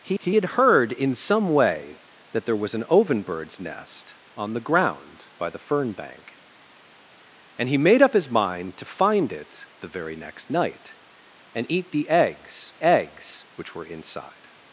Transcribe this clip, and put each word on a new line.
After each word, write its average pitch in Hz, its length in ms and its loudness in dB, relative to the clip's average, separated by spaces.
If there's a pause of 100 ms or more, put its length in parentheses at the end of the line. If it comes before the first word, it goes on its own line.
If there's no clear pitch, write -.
He 196 180 -4
he 185 200 0
had 196 100 4
heard 165 460 4
in 135 220 -2
some 202 360 0
way 85 500 2 (320)
that 113 140 -4
there 117 100 0
was 104 180 -4
an 110 160 -4
Ovenbird's 101 720 0
nest - 580 -14 (180)
on 110 180 -6
the 117 60 -4
ground 113 680 -2 (120)
by 85 120 -4
the 82 100 -12
fern 139 340 -2
bank, 69 480 -16 (1160)
and 120 120 -2
he 143 80 2
made 196 240 6
up 262 120 6
his 160 160 2
mind 92 480 0
to - 80 -14
find 190 460 0
it - 360 -14 (120)
the 92 80 -12
very 80 280 -8
next 80 340 -14
night 143 460 -4 (580)
and 117 160 -4
eat 180 220 -4
the 151 180 -2
eggs - 720 0
eggs - 720 0
which - 200 -12
were 85 100 -10
inside. 78 640 -14 (240)